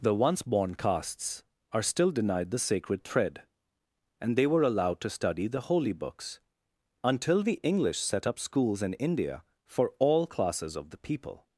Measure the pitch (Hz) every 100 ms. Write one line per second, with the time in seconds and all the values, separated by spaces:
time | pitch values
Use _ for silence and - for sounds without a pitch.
0 | 113 104 135 185 - 104 95 87 107 85
1 | - - - - _ _ _ 113 104 -
2 | 180 139 104 90 90 123 - 95 - 98
3 | - 135 92 - _ _ _ _ _ _
4 | _ _ 113 120 143 160 139 104 90 87
5 | 107 - 92 82 104 131 - 175 123 82
6 | 69 - - - _ _ _ _ _ _
7 | 123 131 - 185 208 - 147 196 107 -
8 | - 98 120 - - 139 120 101 98 92
9 | 151 160 76 67 _ _ _ - 123 _
10 | 139 160 170 - 92 - 80 78 73 -
11 | - 147 - - _